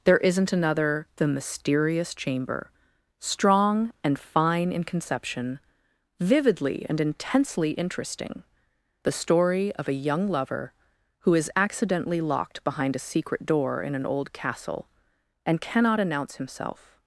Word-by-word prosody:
There 185 - +8
isn't 190 +1 +3
another, 155 -3 +1
"The 160 - +2
Mysterious 150 +4 0
Chamber," 130 -2 -4 0.5
strong 205 +3 +4
and 145 -2 +2
fine 170 +4 +2
in 175 - -2
conception, 130 -6 -4 0.6
vividly 195 - +3
and 155 - -1
intensely 155 - +1
interesting; 175 +3 -5 0.6
the - - +2
story 180 +4 +3
of - - -7
a 140 - +1
young 145 +8 0
lover 130 - -3 0.5
who 180 - +4
is 160 -2 +1
accidentally 190 -3 +1
locked 155 -4 -2
behind 135 -2 -1
a - - -3
secret 160 +3 -3
door 150 -5 +1
in 145 - -4
an 135 0 -3
old 140 0 -3
castle - - -6 0.6
and 165 0 +2
cannot 230 +1 +3
announce 155 -9 -1
himself. 135 -1 -9
160 Hz, 130 wpm, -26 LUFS, 145-185 Hz, 0.6 s, There